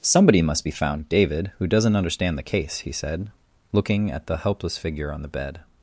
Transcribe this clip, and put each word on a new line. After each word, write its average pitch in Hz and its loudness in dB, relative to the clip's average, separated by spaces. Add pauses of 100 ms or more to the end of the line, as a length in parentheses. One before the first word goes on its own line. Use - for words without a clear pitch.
"Somebody 165 6
must 76 0
be 76 -4
found, 76 -4
David, 85 2
who 95 0
doesn't 107 2
understand 87 -2
the 67 -10
case," - -4
he - -10
said, 87 -6 (420)
looking 104 0
at 71 -8
the 80 -2
helpless 95 -4
figure 73 -6
on 76 -8
the 73 -12
bed. 69 -8 (240)